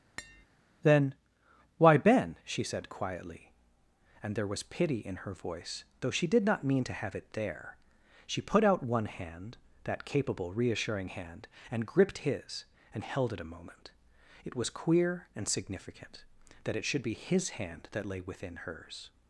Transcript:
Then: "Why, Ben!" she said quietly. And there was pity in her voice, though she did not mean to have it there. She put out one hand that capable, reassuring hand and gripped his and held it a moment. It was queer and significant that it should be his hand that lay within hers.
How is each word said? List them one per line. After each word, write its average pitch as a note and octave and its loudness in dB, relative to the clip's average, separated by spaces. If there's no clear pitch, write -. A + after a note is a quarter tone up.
Then: D3 8
"Why, D#3+ 10
Ben!" C#3 6
she - -4
said - -6
quietly. F2+ -8
And G#2+ -4
there G2+ -2
was G2+ -6
pity D#3 0
in F#2+ -8
her G2+ -10
voice, - -8
though C3 -2
she - 0
did G#3 4
not G3+ 2
mean C3+ 2
to - -6
have - -6
it - -10
there. G2+ -6
She - -4
put - 4
out F#3+ 6
one A#2 0
hand F2 -10
that G2+ -4
capable, G2 -2
reassuring G#2+ 0
hand F2 -12
and A2+ -2
gripped - 4
his - -6
and A2 -6
held B2 -2
it F2 -8
a D#2+ -10
moment. - -18
It - -10
was A#2 -2
queer F3 2
and G#2+ -6
significant - -8
that A2 -2
it A2 -4
should C3+ -2
be A2 -4
his - 0
hand E2 -10
that G#2 -4
lay F#2+ -6
within F2+ -10
hers. - -12